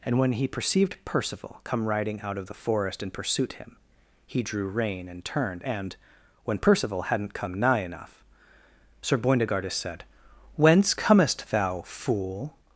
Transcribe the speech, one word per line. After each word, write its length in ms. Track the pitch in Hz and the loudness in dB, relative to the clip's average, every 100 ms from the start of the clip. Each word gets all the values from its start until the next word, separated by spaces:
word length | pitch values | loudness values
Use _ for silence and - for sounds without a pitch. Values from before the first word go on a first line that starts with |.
And 140 | - 120 | 0 2
when 160 | 131 | 2
he 140 | 117 135 | 0 -2
perceived 560 | - - 190 190 - | -4 0 2 2 -2
Percival 560 | - 135 - 104 - - | -4 -4 -4 -10 -12 -14
come 240 | - 117 110 | -6 -2 0
riding 340 | 107 107 104 | 0 -2 -4
out 160 | 101 98 | -6 -8
of 100 | 95 | -8
the 60 | |
forest 500 | - - 107 98 - | -6 -2 0 -2 -6
in 80 | 98 | -8
pursuit 420 | - - - 131 | -6 -4 -2 -2
him, 240 | - - - _ _ _ _ | -4 -16 -20 _ _ _ _
he 160 | _ 127 | _ -4
drew 240 | 107 104 98 | -2 -4 -2
rein 400 | 104 110 92 90 | -2 -2 -4 -10
and 160 | 90 | -12
turned. 400 | - - 113 87 | -6 -2 -2 -4
And 320 | - 107 95 - - - _ _ | -6 -4 -6 -10 -20 -20 _ _
when 140 | - 107 | -4 2
Percival 440 | - 202 113 95 | 4 4 2 -4
hadn't 300 | - 110 104 | 0 -2 -2
come 260 | - 95 92 | -6 -6 0
nigh 220 | 123 117 | 2 2
enough 380 | 90 85 - - _ _ _ - _ _ _ _ | 0 -8 -14 -20 _ _ _ -20 _ _ _ _
Sir 160 | - 127 | -2 0
Boindegardus 580 | 127 131 113 98 92 | 4 2 2 0 -2
said, 300 | - 92 85 - _ - - - - | -6 -8 -10 -16 _ -20 -20 -14 4
"Whence 360 | 156 175 196 | 8 8 4
comest 600 | - - 208 147 - - | -2 6 6 6 0 -2
thou, 320 | 110 95 92 | 0 0 -4
fool?" 760 | - - - 107 95 95 147 - _ | -10 -8 -2 -2 -2 -6 -8 -12 _